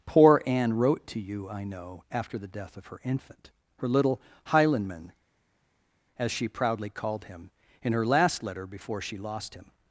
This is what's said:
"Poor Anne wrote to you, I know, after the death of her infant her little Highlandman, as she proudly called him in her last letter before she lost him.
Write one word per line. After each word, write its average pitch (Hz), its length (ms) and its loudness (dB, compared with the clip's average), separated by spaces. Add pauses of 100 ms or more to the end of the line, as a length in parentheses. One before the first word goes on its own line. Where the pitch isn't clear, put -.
"Poor 151 400 8
Anne 127 280 0
wrote 123 340 0
to - 120 -10
you, 98 300 -8
I 101 140 -8
know, 90 480 -12
after 117 280 -6
the 98 80 -10
death 95 300 -12
of 98 100 -18
her - 160 -18
infant - 480 -8 (260)
her 131 100 -6
little 131 340 2 (240)
Highlandman, 104 680 2 (1040)
as 120 120 -2
she - 180 -4
proudly 107 420 -2
called 107 360 -6
him 87 240 -18 (320)
in 117 100 0
her 113 140 0
last 156 360 2
letter 95 240 -8
before 98 360 -8
she - 160 -10
lost 107 360 -10
him. 90 180 -20 (180)